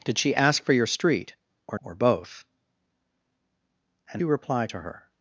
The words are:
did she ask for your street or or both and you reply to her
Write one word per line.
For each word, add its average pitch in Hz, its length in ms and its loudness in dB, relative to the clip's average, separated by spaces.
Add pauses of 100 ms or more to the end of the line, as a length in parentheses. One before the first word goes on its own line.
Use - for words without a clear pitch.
did 120 140 -2
she - 180 0
ask 139 280 4
for 147 100 2
your 120 140 4
street - 480 -2 (320)
or 107 160 -10
or - 120 -14
both 101 500 0 (1700)
and 202 100 -6
you 175 80 -2
reply 131 380 0
to 95 140 -10
her - 280 -14 (120)